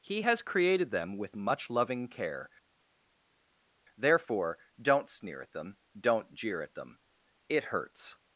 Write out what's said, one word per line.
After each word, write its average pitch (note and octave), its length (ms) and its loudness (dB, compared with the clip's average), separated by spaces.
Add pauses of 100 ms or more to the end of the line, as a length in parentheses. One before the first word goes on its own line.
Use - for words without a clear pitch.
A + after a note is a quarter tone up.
He G#3 200 -2
has A#3 200 2
created F3+ 500 2
them F#2+ 260 -2
with G#2 200 -6
much G#2 360 -2
loving A#2+ 380 0
care; E2+ 420 -8 (1500)
therefore A2 640 2 (240)
don't C#3 260 4
sneer D2 320 -8
at - 120 -14
them E2 260 -10 (200)
don't A2 360 2
jeer F2+ 300 -4
at - 100 -12
them B1+ 240 -14 (500)
it D3 180 0
hurts! - 520 -6 (180)